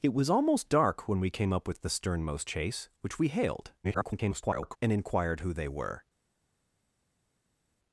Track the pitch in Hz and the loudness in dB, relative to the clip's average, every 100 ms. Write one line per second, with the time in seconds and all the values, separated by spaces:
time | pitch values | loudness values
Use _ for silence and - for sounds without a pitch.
0 | 143 123 139 214 - 294 - 147 120 - | 2 2 2 4 4 2 4 4 4 2
1 | - 95 92 - 98 90 - 85 85 - | 0 2 0 0 0 2 -2 -6 -4 -2
2 | 98 85 78 73 - 80 85 - - _ | 0 0 -2 -4 -4 -4 -4 -6 -12 _
3 | - - 160 175 101 - - _ 95 - | -8 -2 0 0 -2 -2 -10 _ -2 -2
4 | - 104 104 - - - - - 117 104 | -2 -2 -2 0 -2 -2 -4 -2 2 2
5 | - 98 85 80 90 80 73 71 52 - | 2 0 0 0 -2 -4 -4 -4 -6 -8
6 | _ _ _ _ _ _ _ _ _ _ | _ _ _ _ _ _ _ _ _ _
7 | _ _ _ _ _ _ _ _ _ | _ _ _ _ _ _ _ _ _